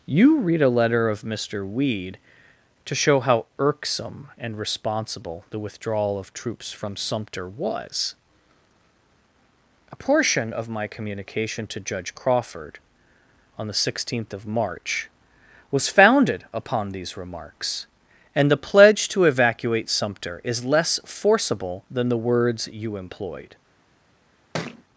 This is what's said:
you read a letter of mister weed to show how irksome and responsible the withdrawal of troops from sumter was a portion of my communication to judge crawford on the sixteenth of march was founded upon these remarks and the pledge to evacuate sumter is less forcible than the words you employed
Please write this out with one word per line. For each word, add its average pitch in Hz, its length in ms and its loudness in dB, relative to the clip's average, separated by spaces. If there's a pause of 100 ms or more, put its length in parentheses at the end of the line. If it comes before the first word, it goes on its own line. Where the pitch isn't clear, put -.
you 262 340 6
read 165 220 2
a 135 80 6
letter 117 400 4
of 104 140 -4
mister 107 420 -6
weed 104 520 -4 (680)
to 147 100 -6
show 143 240 4
how 120 260 2 (140)
irksome 139 680 -4 (120)
and 113 180 -8
responsible 107 920 -6
the 110 80 -8
withdrawal 104 600 -2
of 95 140 -12
troops - 380 -10
from 101 260 -10
sumter 107 500 -6
was - 680 -6 (1800)
a - 40 -16
portion 254 580 0
of 113 160 -6
my 107 180 -4
communication 107 800 -6
to - 120 -10
judge 95 360 -8
crawford 117 640 -2 (800)
on 110 80 -6
the 104 60 -8
sixteenth - 600 -4
of 104 140 -12
march 107 600 -4 (640)
was 135 180 0
founded 202 640 6
upon 107 420 -4
these 92 240 -10
remarks 87 680 -10 (500)
and 143 160 4
the 143 60 6
pledge 202 520 8
to 185 160 2
evacuate 120 680 2
sumter 87 520 -6
is 120 200 -4
less 151 420 2
forcible 98 840 -2
than 123 180 -2
the 120 100 2
words 120 540 0
you 107 240 -8
employed 87 640 -10 (1400)